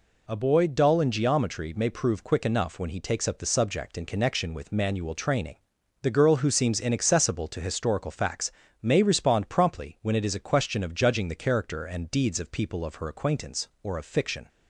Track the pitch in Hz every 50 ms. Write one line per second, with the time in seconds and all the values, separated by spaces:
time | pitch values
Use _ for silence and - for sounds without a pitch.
0 | _ _ _ _ _ - 113 104 123 131 143 165 175 165 131 131 147 147 160 170
1 | 156 127 107 107 113 123 143 151 120 85 - - 80 80 80 101 110 120 - -
2 | - 123 110 95 _ - 156 147 - 117 113 117 92 82 - - 92 82 82 95
3 | - - 95 - - 113 92 _ - - - 131 117 104 - 80 62 - - 87
4 | 82 - - 98 117 131 - - - 85 80 78 71 - - 104 101 98 98 95
5 | 85 80 78 - - 151 139 120 80 76 - _ _ _ _ _ _ _ _ _
6 | - 135 110 143 147 156 160 131 135 143 - - 131 120 110 - 110 123 120 110
7 | - - 170 165 - - 90 82 80 76 - 90 82 95 - - - 120 107 92
8 | - 80 - - 107 90 - - - - _ _ _ _ _ _ - 110 135 180
9 | 214 202 185 - - 139 117 107 98 _ - - 180 170 - - 71 76 - _
10 | - 110 110 113 104 104 92 92 _ - - 139 - - - 113 95 85 85 -
11 | 123 123 120 117 98 85 80 - - 131 127 110 - - - 78 78 85 90 87
12 | 85 80 - 139 135 110 82 - 82 - - - 110 - - 87 82 78 - -
13 | 82 78 73 - - 147 151 - - 73 - - - _ _ _ - 104 90 82
14 | 80 - - 151 - - - - - - _ _ _